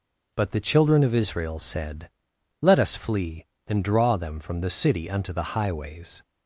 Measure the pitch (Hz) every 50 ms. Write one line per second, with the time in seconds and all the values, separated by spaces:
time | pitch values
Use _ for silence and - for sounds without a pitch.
0 | _ _ _ _ _ _ _ - 104 - - 110 - - - 151 156 147 156 147
1 | 143 123 113 117 110 - - 87 82 80 80 80 - - - 85 78 76 73 76
2 | - - _ _ _ _ _ _ _ _ _ _ - 175 196 147 110 - - -
3 | - - 110 101 90 82 80 82 - _ _ _ _ - 107 104 90 104 104 113
4 | 117 123 110 90 82 80 80 80 - - 90 85 87 92 - - - 160 107 85
5 | 80 87 98 98 92 - 87 - 80 - - 110 107 101 85 76 71 71 80 85
6 | 82 - - - _ _ _ _ _